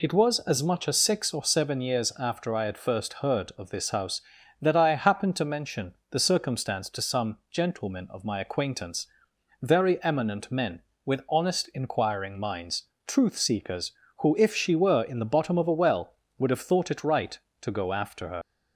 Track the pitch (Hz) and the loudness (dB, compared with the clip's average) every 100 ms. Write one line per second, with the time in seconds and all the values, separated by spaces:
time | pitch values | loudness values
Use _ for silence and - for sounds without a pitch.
0 | 156 175 233 226 - 127 160 175 - 143 | 2 4 4 2 0 0 2 0 0 2
1 | - 214 - 156 - 165 143 135 127 123 | 2 2 -2 -2 0 0 0 -2 0 0
2 | 113 - 123 - 120 110 107 104 - 113 | 0 -2 -4 -4 -4 -2 -2 -2 -2 -2
3 | - - 143 120 92 - 98 98 - 107 | -2 -4 0 0 -2 -10 -8 -6 -2 -2
4 | 95 - - - - _ 151 160 160 143 | -2 -6 -10 -20 -20 _ 2 4 4 6
5 | 202 190 196 175 147 147 147 - 90 - | 4 4 0 0 -2 -2 -6 -8 -10 -12
6 | _ 156 - 185 - 117 - 98 92 - | _ -2 2 2 2 -4 -4 -6 -6 -6
7 | - 127 113 104 _ - 175 - 101 92 | -2 0 -2 -6 _ -2 -2 -2 -6 -6
8 | 92 95 104 101 95 - 139 127 87 - | -10 -10 -6 -6 -4 -2 -2 -4 -8 -8
9 | - _ _ _ _ _ 127 170 185 180 | -10 _ _ _ _ _ 2 4 4 2
10 | 170 147 110 104 - 127 117 85 _ _ | 0 0 -2 -4 -4 -4 -4 -6 _ _
11 | - 135 - 156 180 175 - 139 131 - | -2 -2 0 0 2 -2 -6 -8 -4 0
12 | 110 104 98 98 104 87 85 - _ _ | 0 0 -6 -6 -6 -6 -6 -8 _ _
13 | - - 233 - - 107 - 90 85 _ | -2 2 2 2 -2 -2 -2 -6 -6 _
14 | _ - 156 165 220 - - 165 190 135 | _ 0 2 4 2 2 0 2 4 4
15 | - 120 110 151 160 175 170 160 175 95 | 2 -4 2 0 2 0 2 4 4 2
16 | - _ _ _ 127 - - 180 - 151 | -2 _ _ _ 0 0 2 2 2 -2
17 | 147 147 92 - _ _ - 101 92 98 | 0 0 0 -10 _ _ -4 -2 -2 -2
18 | 104 - 87 87 - _ _ | -4 -8 -8 -8 -10 _ _